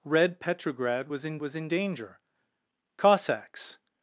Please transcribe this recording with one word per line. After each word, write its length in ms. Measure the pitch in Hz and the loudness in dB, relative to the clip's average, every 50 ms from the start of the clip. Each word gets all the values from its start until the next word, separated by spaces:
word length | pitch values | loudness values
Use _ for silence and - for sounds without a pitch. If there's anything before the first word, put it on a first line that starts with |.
| _ | _
Red 360 | 147 151 160 170 180 175 _ | 2 4 4 4 4 2 _
Petrograd 720 | - 175 175 175 - 160 135 120 127 120 120 127 131 147 | -4 -4 -4 -2 -4 -6 -4 -2 0 0 0 -2 -2 -6
was 160 | 147 135 147 | -8 -8 -6
in 140 | 156 156 151 | -8 -8 -6
was 160 | 151 143 143 | -8 -8 -8
in 140 | 160 160 156 | -8 -4 -2
danger! 520 | 165 180 202 202 175 123 110 92 - _ _ _ _ _ _ _ _ _ _ _ _ _ _ _ _ | -2 -2 -2 -4 -6 -8 -10 -14 -16 _ _ _ _ _ _ _ _ _ _ _ _ _ _ _ _
Cossacks! 800 | - - 202 202 196 - - 123 107 - - - - - - - _ _ _ _ _ | 4 6 6 6 6 4 -2 -2 -2 -4 -16 -14 -14 -12 -12 -14 _ _ _ _ _